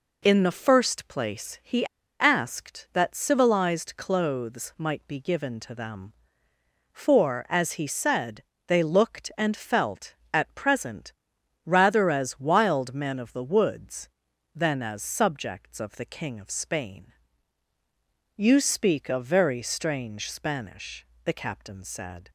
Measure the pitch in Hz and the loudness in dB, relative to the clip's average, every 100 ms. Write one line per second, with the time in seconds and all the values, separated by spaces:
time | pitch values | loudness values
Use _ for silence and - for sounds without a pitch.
0 | _ _ 202 202 180 - - 262 226 - | _ _ 4 6 4 2 4 6 4 -6
1 | - 143 110 101 - - - 240 - _ | -8 -4 -4 -4 -12 -16 -4 -4 -4 _
2 | _ _ 285 226 123 - - - - 185 | _ _ 2 2 -2 -10 -14 -20 -4 0
3 | 175 - - 269 247 208 180 165 - - | 0 -2 0 4 4 4 2 -2 -6 -12
4 | - 185 165 131 117 117 - - 156 147 | -2 0 0 -2 -6 -10 -14 -6 -4 -4
5 | _ - 156 170 139 113 - 120 113 104 | _ -8 -4 -4 -4 -8 -10 -10 -10 -10
6 | 98 _ _ _ _ _ _ _ _ - | -14 _ _ _ _ _ _ _ _ -4
7 | - 262 151 123 - 175 170 - 147 - | 4 6 6 -2 -2 0 0 -4 -6 -2
8 | 294 233 117 107 _ _ - 175 160 185 | -2 -2 -4 -12 _ _ 0 2 4 4
9 | 226 - - - 214 208 - 226 120 95 | 4 -2 -14 -2 -2 -2 0 0 0 -6
10 | - _ _ 160 - - 277 269 127 98 | -16 _ _ -2 -2 -2 0 0 -2 -12
11 | - _ _ _ _ _ - 185 190 214 | -16 _ _ _ _ _ 2 6 6 4
12 | 185 139 131 - 139 185 214 143 120 135 | 2 2 -2 -4 2 4 4 0 -2 -4
13 | 139 131 117 123 131 202 170 - 101 - | -4 -6 -8 -8 0 2 2 -2 -14 -16
14 | - _ _ _ _ 151 165 135 117 104 | -16 _ _ _ _ -2 0 0 -4 -8
15 | - - 208 143 117 90 _ - 107 - | -8 0 0 0 -8 -8 _ -10 -10 -8
16 | 120 - 156 113 98 - - 160 113 95 | -14 -8 -10 -10 -10 -10 -4 -6 -6 -14
17 | 107 _ _ _ _ _ _ _ _ _ | -20 _ _ _ _ _ _ _ _ _
18 | _ _ _ - 208 277 - - 208 147 | _ _ _ 0 4 4 4 0 2 2
19 | - 131 123 180 165 123 - - 165 139 | -2 -4 2 2 2 0 -6 -4 -4 -4
20 | 120 104 - - 156 139 98 95 - - | -6 -10 -10 -6 -4 -4 -8 -14 -16 -16
21 | _ _ - - 123 101 - 98 95 - | _ _ -6 -4 -6 -8 -12 -14 -14 -12
22 | 90 90 92 | -10 -12 -16